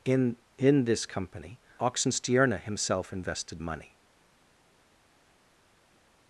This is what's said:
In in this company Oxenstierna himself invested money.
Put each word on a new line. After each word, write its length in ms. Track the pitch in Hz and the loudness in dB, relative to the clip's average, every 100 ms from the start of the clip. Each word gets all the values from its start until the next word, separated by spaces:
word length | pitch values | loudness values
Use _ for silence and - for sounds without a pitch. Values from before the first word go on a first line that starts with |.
In 340 | - 131 123 120 _ - | 2 2 2 -2 _ 2
in 260 | 135 147 | 6 6
this 220 | 120 107 - | 4 0 -2
company 520 | - 92 - 78 120 _ - | -6 -8 -10 -14 -18 _ -4
Oxenstierna 800 | 120 - 135 - - 123 135 95 | -2 0 -2 -2 2 2 4 0
himself 520 | - 104 - 95 90 | -6 -6 -2 -2 -2
invested 500 | 95 90 80 - 82 | -8 -6 -8 -10 -10
money. 360 | 82 78 - _ _ _ _ _ _ _ _ _ _ _ _ _ _ _ _ _ _ _ _ _ _ _ | -8 -8 -12 _ _ _ _ _ _ _ _ _ _ _ _ _ _ _ _ _ _ _ _ _ _ _